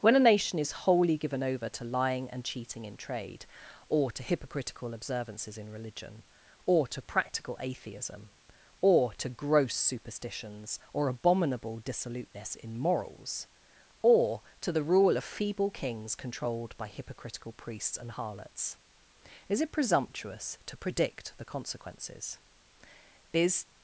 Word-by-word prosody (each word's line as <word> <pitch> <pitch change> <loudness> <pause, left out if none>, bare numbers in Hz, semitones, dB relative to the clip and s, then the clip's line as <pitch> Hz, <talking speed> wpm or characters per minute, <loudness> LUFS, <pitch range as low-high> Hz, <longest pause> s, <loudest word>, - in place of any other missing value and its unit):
When 225 +4 +9
a 260 -3 +10
nation 205 -4 +5
is 150 -1 +1
wholly 175 -3 +5
given 145 -3 -2
over 130 -4 -1
to - - -7
lying 130 +1 0
and 125 0 -7
cheating 120 -2 -6
in 105 - -12
trade, - - -7 0.4
or 140 -5 +3
to 130 - -7
hypocritical 125 -6 -4
observances 115 -3 -5
in 105 0 -10
religion, 110 0 -11 0.4
or 165 -7 +5
to - - -6
practical - - -1
atheism, 105 -4 -7 0.5
or 170 - +7
to 130 - -2
gross 145 +1 +3
superstitions, 115 -3 -2
or 145 - +1
abominable 130 -5 +2
dissoluteness 120 -5 -5
in 115 0 -10
morals, 175 +7 -1 0.6
or 485 +1 +7 0.2
to 175 - 0
the 160 -2 +1
rule 185 +5 +7
of - - -1
feeble 205 -1 -1
kings 115 - -4
controlled 115 -2 -5
by 110 - -6
hypocritical 105 +2 -11
priests 115 -1 -4
and 120 -1 -8
harlots, 105 -2 -5 0.7
is 205 - +2
it 315 0 0
presumptuous 190 - 0
to - - -9
predict - - -1
the - - -12
consequences? - - -7 1.0
Is 170 +2 +4
125 Hz, 135 wpm, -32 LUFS, 115-165 Hz, 1.0 s, a